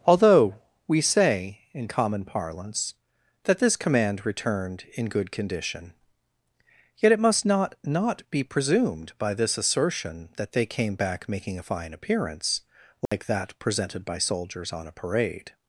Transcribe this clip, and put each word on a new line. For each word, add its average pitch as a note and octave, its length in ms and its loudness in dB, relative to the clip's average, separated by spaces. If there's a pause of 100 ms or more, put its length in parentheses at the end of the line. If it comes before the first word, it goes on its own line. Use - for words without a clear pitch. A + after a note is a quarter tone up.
Although F3 500 8 (320)
we D#3+ 120 4
say, G#2 600 2 (140)
in A#2+ 140 -8
common G#2 380 0
parlance, F2+ 720 -6 (480)
that F#3 160 2
this A#3+ 180 4
command A2 480 2
returned F#2+ 600 -4 (100)
in A#2 140 -4
good G2+ 220 -2
condition, F2 640 -6 (1040)
yet G#3+ 140 4
it G#3+ 80 4
must A3 260 2
not G3 380 2
not F#3 480 -2
be C#3+ 120 0
presumed C3+ 760 0
by G#2 160 0
this A2 240 0
assertion E2+ 760 -2
that G#2 160 -8
they A#2+ 120 2
came G#2+ 300 -2
back F#2 340 -2
making F#2+ 300 -6
a F2 40 -10
fine E2 300 -8
appearance, E2+ 720 -4 (400)
like - 240 -4
that F#2+ 340 -4
presented G2 460 -4
by E2+ 120 -6
soldiers F2 540 -6
on E2 160 -10
a D#2+ 40 -16
parade. G2 600 -4 (160)